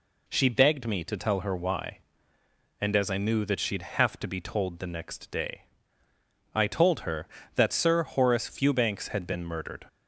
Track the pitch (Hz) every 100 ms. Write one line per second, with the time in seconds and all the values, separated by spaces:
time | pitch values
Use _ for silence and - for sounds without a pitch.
0 | _ _ _ - 131 120 139 151 113 98
1 | 82 98 113 98 95 92 90 90 80 -
2 | _ _ _ _ _ _ _ _ 104 101
3 | 98 98 101 113 104 98 - 98 - -
4 | 127 - 95 92 - 107 95 87 90 85
5 | 80 - - 82 78 - _ _ _ _
6 | _ _ _ _ _ 107 107 - 180 165
7 | - 80 - - - - 110 - 165 170
8 | 160 - 127 120 - - 139 123 113 104
9 | - 104 90 90 85 82 - - - _